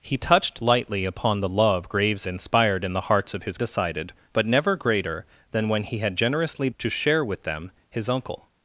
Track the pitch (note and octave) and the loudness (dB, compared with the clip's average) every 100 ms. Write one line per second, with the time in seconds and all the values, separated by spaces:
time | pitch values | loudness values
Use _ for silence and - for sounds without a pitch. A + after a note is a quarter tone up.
0 | - C3+ - F3 - - A#2 A#2+ - G2+ | -4 -4 4 4 4 -2 2 2 2 -4
1 | F#2+ - A#2 G2+ G2 F#2+ A2 F#2 - G2+ | -4 -2 0 0 0 4 4 4 -2 0
2 | G#2 G2+ F#2+ F#2 - A#2 A2+ F#2+ F#2 F#2 | 0 0 -4 -6 0 4 4 2 -2 -4
3 | - G#2 - F#2+ - - A#2+ - F2 D#2+ | 2 2 2 -6 -6 -4 -2 0 -2 -4
4 | E2 - _ - A2 B2+ D#3+ F3+ A#2+ G#2 | -8 -14 _ -2 2 2 2 0 0 0
5 | E2+ E2 - _ _ A2+ A2 G#2+ G#2 A2 | -2 -8 -12 _ _ -2 0 -2 -2 -4
6 | G#2+ F2+ A#2 D3 D#3+ - C3+ - A#2+ - | -2 0 0 0 -4 -2 -4 -2 -4 -2
7 | D3 D#3 B2 F#2 - D#2 F2 _ _ A#2 | 0 0 0 -4 -6 -8 -10 _ _ -6
8 | G#2+ B2+ - - _ _ | -2 -2 -4 -12 _ _